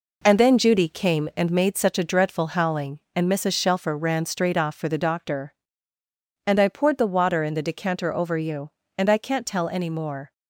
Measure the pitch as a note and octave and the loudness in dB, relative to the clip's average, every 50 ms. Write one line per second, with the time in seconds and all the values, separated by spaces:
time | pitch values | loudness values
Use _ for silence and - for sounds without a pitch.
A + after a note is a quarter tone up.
0 | _ _ _ _ - G#3 G3+ G3 A#3 C4 C4 A3+ - A3+ A3+ F#3+ F3 D#3+ - - | _ _ _ _ 4 4 6 6 6 6 6 6 6 4 4 4 2 0 -2 -2
1 | - F#3 E3 D3+ D3+ D3+ _ - F3 E3+ E3+ F3+ F#3 G3+ G3 - - F#3+ - - | 0 0 2 2 -2 -4 _ -2 -2 0 2 2 0 0 0 0 0 0 0 0
2 | F3 - - F#3 F#3+ F#3+ - - D#3+ D#3 - F3+ E3 D#3+ D#3 D3+ C#3+ C#3 C#3+ D3 | -4 0 2 2 2 2 0 -6 -6 -2 -2 -2 0 0 0 -4 -6 -6 -10 -14
3 | _ _ _ F3+ F3 F3+ F#3+ G3+ - G3 F3+ - - F#3 F3+ F3+ - E3+ D3+ D3 | _ _ _ -2 0 0 0 0 0 -2 -2 0 0 0 0 0 -2 -4 -4 -2
4 | D#3+ E3 D#3+ D#3+ E3 - - - F#3 F3+ F3 F3 D#3 D3+ - - - D#3 D#3+ D3 | -2 -2 -2 -2 -2 -6 -4 -2 -2 0 0 0 -2 -2 -6 -6 -4 -4 -2 -2
5 | E3+ D#3+ E3 E3+ _ - D3 C#3 C3+ C#3+ _ _ _ _ _ _ _ _ _ _ | -2 -2 -2 -4 _ -6 -6 -6 -6 -10 _ _ _ _ _ _ _ _ _ _
6 | _ _ _ _ _ _ _ _ _ G3+ G3+ G3+ G3 G3 _ - C#4+ D4+ D4+ - | _ _ _ _ _ _ _ _ _ 0 2 4 2 2 _ 0 0 0 2 2
7 | A#3+ G3+ F3+ F#3 F3+ F3+ F3 D#3+ D#3 D3+ D#3 D#3 D3 E3 D#3 - - G3 F3+ - | -2 0 2 0 2 2 0 0 -2 -2 -2 -2 -4 -4 -6 -4 -4 -4 -4 -2
8 | F3+ D#3+ - - F3 E3 E3+ D#3+ D#3+ D#3+ D3+ C#3+ C#3+ D3+ _ _ _ _ _ - | -4 -4 -2 -2 -2 -2 -2 -4 -2 -4 -6 -8 -10 -12 _ _ _ _ _ -2
9 | G3 G3+ G#3+ G#3+ - - C4+ C4 - - - F#3 E3+ E3 - F3+ F3 E3 D#3+ D#3+ | 2 2 2 0 0 -6 -6 -6 -6 -4 -4 -4 -2 -2 -2 -4 -4 -4 -4 -6
10 | D#3+ D3+ C#3 C3+ C#3+ _ _ _ _ | -6 -6 -8 -8 -12 _ _ _ _